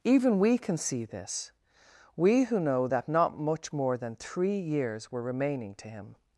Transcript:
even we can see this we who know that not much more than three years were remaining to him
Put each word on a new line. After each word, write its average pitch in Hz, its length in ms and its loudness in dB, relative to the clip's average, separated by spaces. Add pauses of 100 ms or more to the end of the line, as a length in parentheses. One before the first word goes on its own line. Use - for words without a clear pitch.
even 240 360 4
we 226 180 6
can 180 200 -2
see 120 280 -4
this - 460 -10 (640)
we 214 260 4
who 233 160 0
know 131 280 2
that 123 220 0
not 160 320 2
much 151 320 -4
more 131 260 0
than 117 180 -8
three 196 440 -2
years 139 520 -4
were 123 100 -6
remaining 127 540 -4
to - 120 -18
him 110 280 -14 (240)